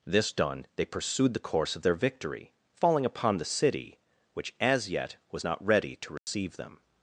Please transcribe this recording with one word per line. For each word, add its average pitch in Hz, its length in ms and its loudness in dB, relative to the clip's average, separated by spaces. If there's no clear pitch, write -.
This 104 280 2
done, 69 320 -2
they 82 80 2
pursued 123 500 0
the - 120 -6
course 78 280 0
of 85 80 -12
their 90 100 4
victory, 82 560 -4
falling 156 340 2
upon 113 320 2
the 78 80 -4
city, 113 540 -2
which - 260 -8
as 120 300 0
yet 76 280 -4
was - 140 -8
not - 220 -4
ready 98 320 4
to - 160 -12
receive 92 420 -6
them. - 240 -14